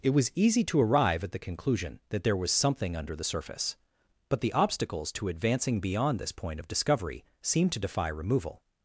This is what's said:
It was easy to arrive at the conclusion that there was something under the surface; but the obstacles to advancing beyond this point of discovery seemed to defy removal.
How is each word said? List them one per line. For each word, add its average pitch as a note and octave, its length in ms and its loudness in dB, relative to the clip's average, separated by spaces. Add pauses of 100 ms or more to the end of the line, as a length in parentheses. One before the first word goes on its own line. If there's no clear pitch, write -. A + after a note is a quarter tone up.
It C3+ 80 6
was C3+ 220 4
easy A3 300 4
to D#3+ 180 2
arrive A2 440 4
at F#2+ 100 -6
the - 60 -6
conclusion F2 600 -2 (120)
that G#2 120 -2
there G#2 140 4
was F2+ 140 0
something A2 440 0
under D#2+ 200 -6
the D#2 100 -8
surface; - 540 -6 (520)
but C3+ 120 0
the A2+ 120 0
obstacles A#2 600 -2
to - 140 -4
advancing A2 520 0
beyond G#2 400 0
this - 120 -6
point D#2+ 280 -8
of E2+ 100 -10
discovery G#2 560 -2 (180)
seemed E3+ 300 2
to A2 80 -4
defy F#2+ 300 -2
removal. F2 520 -2 (220)